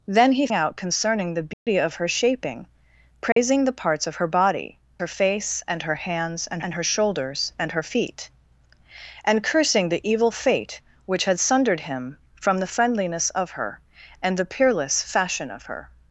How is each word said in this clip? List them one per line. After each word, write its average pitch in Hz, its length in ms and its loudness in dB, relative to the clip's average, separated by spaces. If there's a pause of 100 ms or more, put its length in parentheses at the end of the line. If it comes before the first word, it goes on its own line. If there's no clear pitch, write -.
Then 233 240 6
he 269 200 2
out 160 240 0
concerning 190 580 -2
the 165 100 -2
beauty 185 340 -2
of 156 160 0
her 175 140 -2
shaping, 175 580 -2 (540)
praising 247 460 4
the 254 60 2
parts 160 360 -2
of 160 80 -8
her 180 100 0
body, 165 540 0 (160)
her 175 100 -4
face, 196 640 0
and 165 160 -4
her 156 100 -2
hands, 165 540 -4
and 170 160 -6
and 170 160 -6
her 165 80 -4
shoulders, 160 760 -2
and 160 140 -4
her 160 100 0
feet, - 460 -4 (960)
and 214 220 4
cursing 262 420 2
the 165 160 0
evil 220 300 2
fate - 480 0 (240)
which 185 180 -2
had 185 160 2
sundered 254 400 2
him 131 380 -8 (180)
from 190 240 2
the 185 80 -2
friendliness 196 600 0
of 180 220 -4
her, 107 280 -6 (420)
and 190 160 0
the 185 80 0
peerless 185 580 2
fashion 175 480 -2
of - 160 -14
her. - 220 -10 (220)